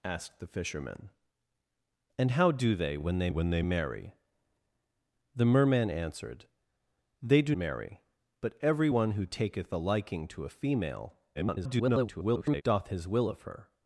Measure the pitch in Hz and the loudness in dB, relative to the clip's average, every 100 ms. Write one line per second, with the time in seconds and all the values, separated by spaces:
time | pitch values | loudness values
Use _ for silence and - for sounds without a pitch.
0 | 98 85 - _ 90 98 85 78 65 50 | -6 -8 -10 _ -10 -6 -6 -6 -8 -12
1 | 101 _ _ _ _ _ _ _ _ _ | -16 _ _ _ _ _ _ _ _ _
2 | _ - 131 131 180 135 120 95 76 73 | _ -2 0 4 2 4 2 2 0 -2
3 | 80 90 90 78 85 85 87 87 73 53 | 0 0 0 0 2 2 2 0 -2 -6
4 | - _ _ _ _ _ _ _ _ _ | -12 _ _ _ _ _ _ _ _ _
5 | _ _ _ 123 120 131 139 127 110 80 | _ _ _ 2 4 6 6 4 2 -2
6 | 82 - - 62 - _ _ _ _ _ | -4 -6 -12 -14 -20 _ _ _ _ _
7 | _ _ 120 143 147 139 85 62 50 - | _ _ 4 4 4 -2 -2 -4 -8 -16
8 | _ _ _ _ 113 - 147 151 156 120 | _ _ _ _ -8 -2 0 2 2 2
9 | 110 104 92 - 107 - 87 87 87 107 | 2 0 -4 -2 -2 -2 -6 -4 0 -2
10 | 98 87 78 - 69 - 139 135 80 53 | -2 -8 -8 -10 -10 -4 -2 0 -2 -6
11 | 57 _ _ - 98 - 92 123 123 117 | -12 _ _ -4 -4 -4 -2 2 4 4
12 | 113 - 98 120 - 143 117 101 - 95 | 0 -2 0 2 2 0 2 0 0 -6
13 | 87 113 113 - - 92 - _ | -2 0 0 -4 -12 -16 -20 _